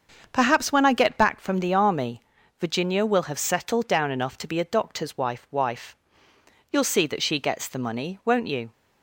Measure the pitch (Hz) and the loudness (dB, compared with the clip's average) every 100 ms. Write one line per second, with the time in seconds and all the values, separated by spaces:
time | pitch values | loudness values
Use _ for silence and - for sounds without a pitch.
0 | _ - - - 247 302 - 277 277 254 | _ -20 -4 0 4 2 2 4 4 4
1 | 240 - 214 - - 190 180 190 208 160 | 2 4 2 2 -4 -2 2 4 4 2
2 | 120 120 _ _ _ _ 170 - 180 190 | -4 -8 _ _ _ _ -4 -2 0 0
3 | 214 196 156 143 - 180 - 233 226 170 | 2 2 0 -6 -2 -2 0 -2 0 0
4 | 147 131 127 - 156 160 170 220 - - | 0 -2 -4 -6 -6 -4 0 -2 -2 -8
5 | - - 127 123 _ 139 127 117 - _ | -8 -4 -4 -6 _ -2 -2 -4 -14 _
6 | _ _ _ _ _ _ _ 285 262 - | _ _ _ _ _ _ _ 0 2 0
7 | 151 - - 151 143 - - 131 120 117 | 0 -2 -4 -2 -2 -4 -8 -6 -4 -4
8 | 151 190 233 247 220 135 113 _ _ _ | -8 -6 -2 0 0 -6 -8 _ _ _